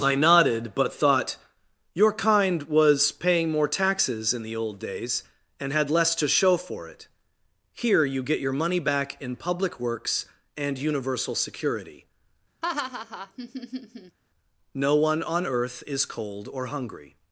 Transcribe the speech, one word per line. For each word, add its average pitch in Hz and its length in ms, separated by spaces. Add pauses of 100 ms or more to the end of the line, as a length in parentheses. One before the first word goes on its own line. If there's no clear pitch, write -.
I 139 120
nodded, 139 580
but 127 220
thought: 135 420 (560)
Your 208 180
kind 202 520
was 151 500
paying 170 400
more 151 160
taxes 139 680
in 113 100
the 113 120
old 110 240
days, 104 440 (360)
and 139 140
had 151 160
less 165 260
to 147 120
show 185 280
for 87 320
it. - 200 (640)
Here 185 320
you 135 180
get 135 160
your 135 140
money 170 260
back 143 420
in 127 140
public 175 440
works - 460 (300)
and 143 220
universal 131 580
security. 101 720 (2750)
No 139 220
one 156 260
on 170 240
Earth 123 400
is 139 200
cold 104 440
or 131 160
hungry. 113 500 (140)